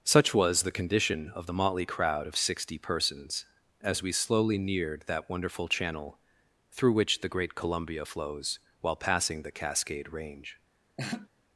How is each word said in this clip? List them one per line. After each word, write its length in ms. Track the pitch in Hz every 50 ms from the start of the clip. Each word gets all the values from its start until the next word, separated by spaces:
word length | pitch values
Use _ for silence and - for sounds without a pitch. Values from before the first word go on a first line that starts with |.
| _
Such 300 | - - 151 143 - -
was 300 | 107 92 87 90 - -
the 80 | 92
condition 600 | - - 92 82 101 107 - - 87 78 78 85 -
of 100 | 92 87
the 80 | 87 90
motley 320 | 92 95 98 92 90 87
crowd 420 | - - - 90 80 76 76 73
of 120 | 76 -
sixty 400 | - - - 87 - - - 82
persons 680 | 78 - - 87 80 - - 71 71 71 - - - - _ _ _ _ _ _ _
as 220 | - 101 92 - 95
we 80 | 92
slowly 480 | 87 - - - 117 110 110 110 107 98
neared 460 | 95 98 98 92 85 78 78 76 -
that 220 | - 85 78 - -
wonderful 400 | 92 90 87 87 - - 87 82
channel 500 | - - 92 85 80 76 73 71 - _ _ _ _ _ _ _ _ _ _ _
through 220 | - - 135 123
which 300 | 110 107 101 - - -
the 80 | - 90
great 260 | - 92 90 85 -
Columbia 500 | - - 85 85 85 85 80 80 78
flows 560 | 73 - - 85 76 73 73 73 69 - - - _ _ _ _
while 160 | - 82 80
passing 460 | - - 98 92 87 - - 82 78
the 80 | 73 73
Cascade 580 | _ - 82 76 73 - - - 80 71 71 -
range. 500 | 80 80 78 76 71 69 - - - _ _ _ _ _ _ _ _ - 135 - - - - _ _ _ _ _ _